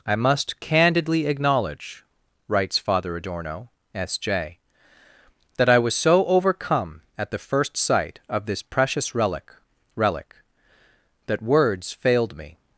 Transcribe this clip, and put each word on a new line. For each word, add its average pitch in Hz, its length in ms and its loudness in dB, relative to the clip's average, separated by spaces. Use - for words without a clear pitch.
I 104 100 0
must 131 440 0
candidly 160 680 2
acknowledge," 139 760 -2
writes 98 320 0
Father 92 360 -2
Adorno, 87 540 -8
S 92 240 -6
J," 85 400 -4
that 123 120 4
I 123 80 8
was 117 180 2
so 175 300 4
overcome 160 800 0
at 104 100 -4
the 101 80 -6
first - 400 -2
sight - 500 -2
of 107 200 -4
this 101 160 -6
precious - 500 -2
relic 101 400 -2
relic 98 400 -2
that 107 160 -4
words 113 480 0
failed 117 460 0
me. 76 240 -18